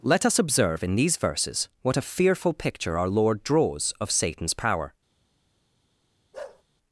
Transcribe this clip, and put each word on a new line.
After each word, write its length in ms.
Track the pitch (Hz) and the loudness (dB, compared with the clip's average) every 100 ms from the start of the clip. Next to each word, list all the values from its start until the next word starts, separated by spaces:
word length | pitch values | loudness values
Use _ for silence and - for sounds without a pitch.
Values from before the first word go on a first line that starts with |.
Let 220 | 123 180 | 2 2
Us 140 | 240 - | 4 2
observe 440 | 170 - 95 80 | 2 2 2 0
in 120 | 90 | 0
these 200 | 98 165 | 0 2
verses 540 | - 90 73 73 - - _ | 0 -2 -2 -4 -4 -6 _
what 120 | 127 | -2
a 60 | 135 | -2
fearful 520 | - - 185 185 180 | -4 2 2 2 -2
picture 440 | 160 147 - 90 82 | -2 -6 -6 -4 0
our 100 | 92 | 0
Lord 360 | 104 110 107 | 2 2 0
draws 500 | - 156 117 73 - - | 0 2 2 0 -6 -4
of 80 | 107 | -2
Satan's 460 | - 87 - 82 | 0 -2 -4 -6
power. 400 | - 117 90 69 _ _ _ _ _ _ _ _ _ _ _ _ _ _ - - - _ _ _ | -2 -2 -2 -4 _ _ _ _ _ _ _ _ _ _ _ _ _ _ -14 -14 -16 _ _ _